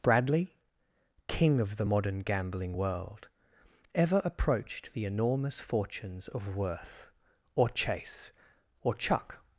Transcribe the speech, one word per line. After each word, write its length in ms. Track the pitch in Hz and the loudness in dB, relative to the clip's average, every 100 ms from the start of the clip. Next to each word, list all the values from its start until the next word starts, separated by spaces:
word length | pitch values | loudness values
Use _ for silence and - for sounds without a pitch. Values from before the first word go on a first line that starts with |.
Bradley, 560 | - 117 127 156 185 _ _ _ _ _ _ _ - | 6 6 6 2 0 _ _ _ _ _ _ _ -6
king 320 | - 160 135 | 4 4 6
of 180 | 101 104 | 2 0
the 80 | |
modern 360 | 101 104 101 95 | 2 2 2 -2
gambling 580 | 95 98 92 92 90 | -2 -2 -2 -4 -4
world, 540 | 90 98 90 92 104 - _ _ _ _ _ _ | -2 -2 -2 -8 -14 -20 _ _ _ _ _ _
ever 280 | - 165 190 | 0 4 2
approached 680 | 180 - - 117 - - - | 0 0 2 2 -2 -12 -8
the 120 | - | -4
enormous 560 | 101 101 117 135 139 - | -2 0 2 0 -2 -6
fortunes 680 | - 110 98 - 98 92 - | -4 -2 -2 -6 -8 -10 -8
of 300 | 117 98 95 | -6 -4 -2
Worth, 540 | 95 85 - - - _ _ _ _ | -2 -4 -10 -18 -20 _ _ _ _
or 140 | - 120 | 2 2
Chase 640 | - - 92 - - - _ _ _ _ _ | 2 -2 -4 -6 -8 -10 _ _ _ _ _
or 100 | 123 | -4
Chuck. 500 | - - 190 - - _ | -2 -2 -2 -4 -20 _